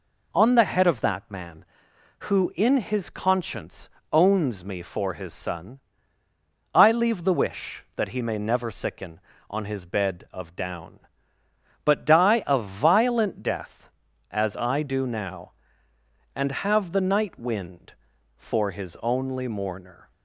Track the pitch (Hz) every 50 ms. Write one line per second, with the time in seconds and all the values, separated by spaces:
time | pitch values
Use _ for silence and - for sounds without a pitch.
0 | _ _ _ _ _ _ - 165 214 240 247 240 208 151 - 175 185 180 143 -
1 | - 113 95 98 _ _ 101 92 87 85 80 80 - _ _ _ _ _ _ _
2 | _ _ _ _ - - 202 196 185 - - - 208 247 277 262 190 - 214 208
3 | 180 - - - - 185 190 190 - - - 107 80 87 - - - - _ _
4 | _ _ - 156 175 196 202 190 165 127 110 92 90 98 98 90 85 - - 110
5 | 98 95 85 80 98 85 - - - 104 87 82 85 101 131 135 _ _ _ _
6 | _ _ _ _ _ _ _ _ _ _ _ _ _ _ - 151 190 220 226 240
7 | 233 233 226 180 165 190 180 143 120 95 - - - - - - - _ _ -
8 | 107 98 113 127 117 117 110 104 104 107 117 123 120 117 - - - 107 - -
9 | 95 85 82 87 _ _ - _ _ _ 101 110 104 101 107 98 90 87 - 104
10 | 101 98 90 90 - _ - 92 90 82 87 - 92 90 90 85 87 98 98 95
11 | _ _ _ _ _ _ _ _ _ _ _ _ _ _ _ _ _ 151 147 143
12 | 131 151 156 165 180 202 226 226 - - 139 123 107 98 95 98 127 160 180 214
13 | 233 247 240 233 220 - - 95 113 120 95 80 - - - - - - _ _
14 | _ _ _ _ _ _ - 107 110 107 107 - 117 120 131 151 151 131 135 131
15 | 135 127 117 110 101 90 92 87 90 - _ _ _ _ _ _ _ _ _ _
16 | _ _ _ _ _ _ _ 127 139 139 131 - - 202 208 214 196 170 165 196
17 | 190 185 196 208 220 185 - - 113 123 113 101 90 85 90 - - - - _
18 | _ _ _ _ _ _ _ _ - - - 113 104 101 90 101 98 87 - -
19 | - 120 123 131 131 131 131 131 127 123 107 101 98 95 90 92 90 90 87 -
20 | - _ _ _